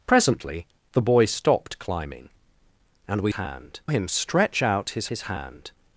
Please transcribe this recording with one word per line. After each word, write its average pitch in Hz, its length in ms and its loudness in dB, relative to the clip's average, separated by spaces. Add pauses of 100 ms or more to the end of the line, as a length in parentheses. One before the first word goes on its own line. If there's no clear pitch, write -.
"Presently 85 600 2 (260)
the 127 80 2
boy 117 240 6
stopped - 540 0
climbing, 71 500 -8 (760)
and 101 140 -2
we 104 100 0
hand 69 580 -10
him 104 200 -2
stretch - 540 0
out 101 280 0
his - 180 -6
his 113 180 -8
hand. 71 500 -10 (240)